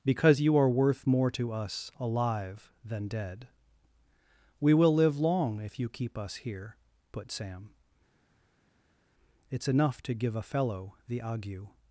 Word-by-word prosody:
"Because 145 +2 +5
you 150 0 +4
are 135 -3 +6
worth 135 +2 +2
more 130 -1 +4
to 120 -3 -4
us 110 -4 -6
alive 115 -4 -3
than 110 -2 -7
dead." 105 +2 -8 1.1
"We 150 +1 +6
will 160 0 +7
live 160 -2 +4
long 160 -9 +1
if 105 -1 -11
you 120 -3 -4
keep 120 -2 -8
us 100 -4 -7
here," 110 -1 -10 0.3
put - - -11
Sam. 100 0 -9 1.8
"It's 130 +3 -6
enough 135 -1 +2
to 125 - -3
give 115 0 -3
a 110 - -3
fellow 105 -8 -4
the 120 0 -5
ague." 105 -4 -8
120 Hz, 145 wpm, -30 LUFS, 105-135 Hz, 1.8 s, will